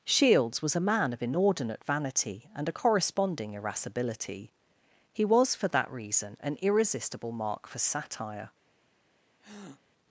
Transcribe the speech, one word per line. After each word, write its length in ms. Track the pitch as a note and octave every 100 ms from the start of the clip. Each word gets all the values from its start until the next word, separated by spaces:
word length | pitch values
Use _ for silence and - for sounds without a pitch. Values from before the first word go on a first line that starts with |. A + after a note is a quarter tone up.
Shields 600 | - - C4+ F3+ A#2 -
was 120 | D3+
a 60 | E3
man 320 | F#3+ G#3+ C#3+
of 80 | A#2+
inordinate 640 | A#2+ D#3+ G3 F#3 A#2 A2
vanity 680 | - D3 C#3 - A#2 G2 -
and 120 | - D3+
a 60 |
corresponding 840 | - A#3+ G#3 - - G3 D3+ G#2+
irascibility. 960 | G#2 G#2 - A#2 A#2 B2 A2 - G2 G#2+ _ _ _ _ _ _
He 140 | - G#3
was 300 | A3+ C4 -
for 120 | F#3
that 240 | C3+ -
reason 460 | B2+ G#2 G#2 G#2 G#2+
an 180 | C#3+ D3
irresistible 720 | F#3+ G#3 G#3+ A#2+ - B2 A#2
mark 340 | A#2 G#2+ G#2 -
for 120 | A#2+
satire. 680 | - D3 - - G#2+ G#2 G#2+ _ _ _ _ _ _ _ _ _ G#3 G#3 F#3+ C3+ _ _ _